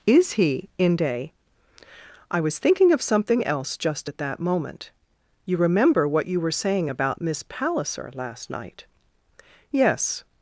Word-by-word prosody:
"Is 335 +12 +6
he, 180 -2 0
inde? 165 -7 +1 1.0
I 175 - 0
was 155 -1 -2
thinking 370 +1 +6
of 315 - +3
something 225 +1 +2
else 145 -2 -3
just 155 -3 -3
at 145 - -9
that 140 -2 -5
moment. 175 -2 -4 0.5
You 180 0 -1
remember 175 - +4
what 155 +2 0
you 180 -1 -1
were 165 -1 -2
saying 195 -2 0
about 135 +3 -2
Miss 160 -3 -3
Palliser 315 +6 -4
last - - -9
night." - - -11 0.8
"Yes." 300 - +1
175 Hz, 145 wpm, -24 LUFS, 150-225 Hz, 1.0 s, Is